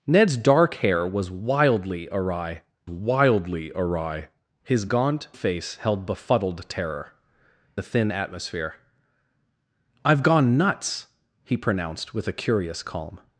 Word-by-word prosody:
Ned's 185 0 +7
dark 140 +8 +5
hair 85 -2 +2
was 95 0 -3
wildly 100 - +1
awry 85 -4 -4 0.2
wildly 90 - +1
awry. 80 -4 -3 0.3
His 120 -6 0
gaunt, 130 +8 0
face 90 -9 -4
held 105 -4 -2
befuddled 95 -8 -1
terror. - - -6 0.6
The - - -4
thin 110 -3 0
atmosphere. 100 -1 -5 1.3
"I've 150 -1 +5
gone 135 -5 +5
nuts," 195 +5 0 0.3
he - - -1
pronounced 85 -3 -3
with - - -5
a - - -3
curious 90 -8 -2
calm. - - -10
100 Hz, 115 wpm, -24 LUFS, 85-130 Hz, 1.3 s, Ned's